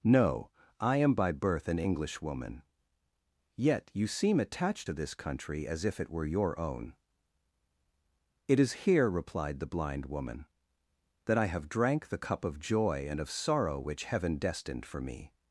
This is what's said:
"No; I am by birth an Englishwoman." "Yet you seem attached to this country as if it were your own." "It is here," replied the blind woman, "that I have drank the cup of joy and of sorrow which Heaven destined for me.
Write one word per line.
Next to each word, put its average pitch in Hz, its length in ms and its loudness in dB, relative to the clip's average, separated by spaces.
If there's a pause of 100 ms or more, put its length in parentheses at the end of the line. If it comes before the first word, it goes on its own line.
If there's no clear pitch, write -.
"No; 107 460 6 (300)
I 127 180 2
am 143 160 6
by 98 180 2
birth 80 360 0
an 85 100 0
Englishwoman." 73 840 -4 (920)
"Yet 135 380 0
you 101 140 0
seem 202 320 2
attached - 480 -2
to - 80 -4
this 76 200 -4
country 73 540 -6
as 82 160 -4
if 104 160 -2
it 87 100 -4
were 80 160 -4
your 87 320 0
own." 62 380 -6 (1500)
"It 135 140 6
is - 260 2
here," 147 240 6
replied 76 480 -2
the - 80 -4
blind 71 380 -2
woman, 67 420 -6 (760)
"that 110 120 2
I 110 100 4
have 82 220 -4
drank 127 400 0
the 101 100 -4
cup - 280 -4
of 76 140 -4
joy 82 500 0
and 76 100 -2
of 76 120 -4
sorrow 92 500 0
which 71 240 -6
Heaven 90 320 0
destined 69 480 -4
for - 160 -8
me. 65 320 -10 (180)